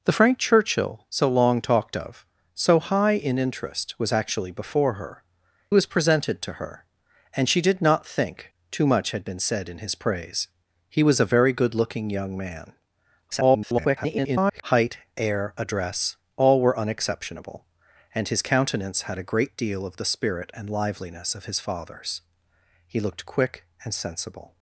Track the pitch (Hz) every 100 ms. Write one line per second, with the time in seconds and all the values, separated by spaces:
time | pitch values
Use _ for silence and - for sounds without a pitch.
0 | - - 226 254 - 226 214 - 101 113
1 | _ - 143 127 123 120 - 117 - 87
2 | - - _ _ _ - - 165 - 196
3 | 208 208 143 127 131 - - - - -
4 | 110 110 - - 92 90 - 147 143 98
5 | 101 - _ _ _ _ _ 202 - 180
6 | 156 156 - - - - 80 80 _ _
7 | _ _ _ - 131 180 175 185 160 156
8 | - - 107 - - _ _ - 147 117
9 | - 107 95 90 - 110 92 85 101 -
10 | 120 92 - - - _ _ _ _ -
11 | 151 135 107 120 131 123 123 113 113 117
12 | 107 101 98 95 92 80 - _ _ _
13 | _ _ _ - 131 127 107 120 147 139
14 | 175 - 135 131 196 - - 123 117 -
15 | _ - 110 101 101 - 110 101 90 -
16 | - - _ - 135 135 123 117 107 110
17 | - 85 - 80 - - _ _ _ _
18 | _ 113 104 107 - 131 131 110 98 -
19 | - 92 90 110 135 - 113 98 95 -
20 | 107 - 113 87 - - 104 104 104 101
21 | 90 85 90 107 - 101 - 90 80 -
22 | - - _ _ _ _ _ _ _ 117
23 | 101 - - - 127 - _ _ 117 -
24 | 95 82 - - - _ _